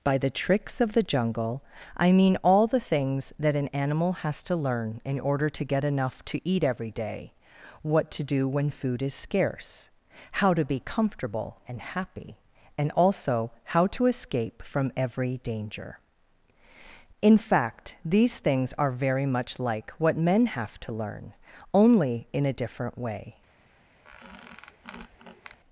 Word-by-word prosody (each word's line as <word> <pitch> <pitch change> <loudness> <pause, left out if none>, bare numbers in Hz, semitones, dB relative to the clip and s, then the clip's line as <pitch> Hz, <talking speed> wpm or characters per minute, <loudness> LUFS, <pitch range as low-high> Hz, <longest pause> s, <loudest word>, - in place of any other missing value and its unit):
By 135 -1 +3
the 135 0 -1
tricks 195 +6 0
of 225 -3 +2
the 230 - +4
jungle 115 -4 -2 0.3
I 175 +2 +4
mean 190 0 +7
all 195 +5 +6
the 255 +3 +1
things 135 - -2
that 150 -1 +1
an 140 -1 -1
animal 150 +6 -1
has 150 -2 -3
to 180 - -1
learn 120 -7 -3
in 135 0 -3
order 140 +3 0
to 150 - -5
get 140 0 -1
enough 135 -3 -2
to 150 - -4
eat 185 0 0
every 120 -5 -1
day, 110 -1 -8 0.5
what 155 0 +1
to 155 - -3
do 135 -2 0
when 145 +2 -1
food 130 -1 -4
is 135 0 -2
scarce, - - -3 0.4
how 190 -3 +4
to 160 -2 +1
be 135 -2 -3
comfortable 200 - -4
and 125 -2 -10
happy, 180 - -9 0.4
and 145 0 +1
also 135 - +2
how 170 +6 +3
to 250 +5 +1
escape 130 - -2
from 135 -3 -2
every 130 0 -2
danger; 110 -4 -8 1.2
in 215 +1 +9
fact, 210 -3 -1
these 220 +8 +4
things 130 -5 0
are 145 -2 +2
very 135 +1 -1
much 125 -2 -2
like 115 -3 -4
what 160 -1 +3
men 180 +9 +4
have 115 - -7
to - - -10
learn, 110 -2 -8 0.4
only 190 - +5
in 140 - 0
a 135 - 0
different 120 +1 -7
way. 115 -5 -8
140 Hz, 150 wpm, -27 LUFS, 125-175 Hz, 1.2 s, in